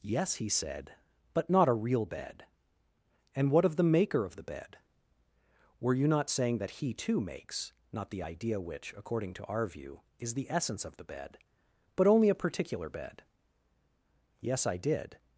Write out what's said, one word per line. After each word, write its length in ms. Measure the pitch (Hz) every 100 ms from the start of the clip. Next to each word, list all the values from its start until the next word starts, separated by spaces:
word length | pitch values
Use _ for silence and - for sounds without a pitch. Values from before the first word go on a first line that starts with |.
Yes, 340 | 98 120 185
he 140 | - 107
said, 440 | - 78 71 73 - _ _ _
but 160 | 165 160
not 200 | 185 156
a 40 |
real 320 | 113 113 127
bed. 400 | 95 - - - - _ _ _ _ _ _ _ _
And 160 | - 139
what 140 | 156
of 100 | 175
the 80 | 156
maker 420 | 170 160 208 139
of 100 | 95
the 80 | 101
bed? 340 | - 71 - - _ _ _ _ _ _ _ _ _ _
were 140 | 120
you 120 | 127 147
not 220 | 151 139
saying 300 | - 120 117
that 100 | 95
he 240 | - 143
too 260 | 110 - 220
makes, 540 | 92 67 - - - _ _
not 200 | 113 101
the 100 | 95
idea 400 | 82 82 113 104
which, 340 | 85 71 - -
according 360 | - 117 98
to 120 | 90
our 200 | - 110
view, 360 | 107 80 69 69 _ _
is 140 | 117
the 180 | 117 131
essence 320 | 170 - 107
of 140 | - -
the 80 |
bed, 340 | - 69 69 - _ _ _ _ _
but 100 | -
only 220 | 185 226 214
a 80 |
particular 540 | 196 170 - 165 92 80
bed? 340 | 76 67 - _ _ _ _ _ _ _ _ _ _ _ _
Yes, 260 | 113 127 113
I 80 |
did. 440 | 90 139 156 - - _